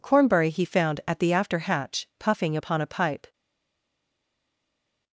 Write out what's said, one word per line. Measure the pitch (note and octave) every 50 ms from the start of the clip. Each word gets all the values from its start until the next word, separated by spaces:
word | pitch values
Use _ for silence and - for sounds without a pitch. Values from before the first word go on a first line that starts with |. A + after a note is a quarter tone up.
Cornbury | - - C4+ C#4+ C#4+ A#3+ G3+ E3+ D#3+ D#3+
he | D#3+ F#3 F3
found | - - F#3+ E3 D#3 D3+ C#3+ -
at | - E3 _
the | F3 E3+
after | F3 F3+ G3+ - - E3
hatch, | D#3+ G3 F3+ C#3+ C3 - - - - _ _
puffing | _ - G#3+ G#3+ - F#3 D#3+ D#3
upon | D#3 - - E3+ D#3
a | D3+
pipe. | - - - F#3 D#3 C#3 - - _ _ _ _ _ _ _ _ _ _ _ _ _ _ _ _ _ _ _ _ _ _ _ _ _ _ _ _ _ _ _ _ _ _ _ _ _ _